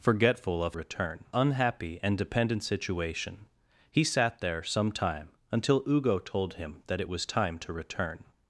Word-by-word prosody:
Forgetful 115 -6 +4
of 85 -1 -3
return 80 -1 -5
unhappy 120 -10 +2
and 100 0 +3
dependent 115 +2 +1
situation, 95 -6 -3 0.4
he 155 - +5
sat 120 -7 +3
there 85 -2 -2
some 105 +2 +1
time, 85 -6 -2 0.2
until 120 +4 +4
Ugo 140 -10 +4
told 95 -1 -3
him 80 -3 -10
that - - -2
it - - -5
was 90 -1 -2
time 95 -7 0
to 85 0 -8
return. 80 -1 -5
100 Hz, 155 wpm, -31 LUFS, 85-120 Hz, 0.4 s, he